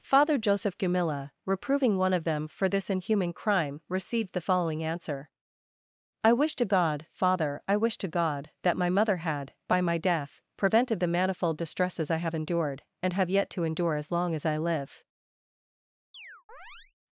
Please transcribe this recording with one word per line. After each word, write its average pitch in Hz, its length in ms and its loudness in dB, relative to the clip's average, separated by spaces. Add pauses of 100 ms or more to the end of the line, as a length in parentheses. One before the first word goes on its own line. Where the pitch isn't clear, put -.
Father 294 360 4
Joseph 202 400 0
Gumilla, 165 540 -2 (140)
reproving 233 500 2
one 185 180 2
of 170 100 0
them 156 240 -2
for 196 200 -2
this 190 220 0
inhuman 185 440 0
crime, 156 540 -2
received 190 460 -2
the 175 80 -2
following 165 420 0
answer: 156 460 -4 (960)
"I 226 80 6
wish 262 240 2
to 240 100 0
God, 165 460 0
Father, 160 560 0
I 202 80 2
wish 220 220 0
to 190 100 -4
God, 156 440 -2 (120)
that 180 140 2
my 180 120 2
mother 196 280 2
had, 156 380 -4 (120)
by 180 140 2
my 170 160 2
death, 165 440 -2 (140)
prevented 208 460 2
the 170 80 2
manifold 175 480 0
distresses 170 540 -2
I 165 60 0
have 170 160 -2
endured, 156 500 -2 (200)
and 180 120 0
have 185 140 0
yet 196 220 0
to 170 140 -2
endure 160 320 0
as 151 120 -4
long 175 260 0
as 147 100 -6
I 156 120 0
live. 156 460 -4 (2250)